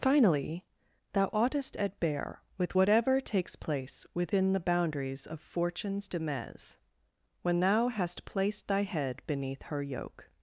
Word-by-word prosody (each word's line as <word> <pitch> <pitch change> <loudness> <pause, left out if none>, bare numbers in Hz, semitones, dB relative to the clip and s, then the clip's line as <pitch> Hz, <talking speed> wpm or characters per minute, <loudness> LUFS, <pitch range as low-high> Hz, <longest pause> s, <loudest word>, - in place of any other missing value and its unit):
Finally, 185 - +4 0.5
thou 195 -1 +3
oughtest 260 +5 +1
at 200 -1 -2
bear 150 -4 -2 0.2
with 180 0 -1
whatever 220 +8 +5
takes 195 -8 -1
place 140 -4 -4
within 190 +2 +2
the 195 - +2
boundaries 150 -6 0
of 160 -1 -8
Fortune's 195 +4 -2
demesne, 150 -8 -5 0.7
when 175 0 +2
thou 210 +7 +4
hast 180 -7 -3
placed 205 +2 -1
thy 200 0 +3
head 140 -8 -3
beneath 135 -2 -3
her 145 -2 -4
yoke. 140 -3 -8
180 Hz, 140 wpm, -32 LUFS, 150-200 Hz, 0.7 s, whatever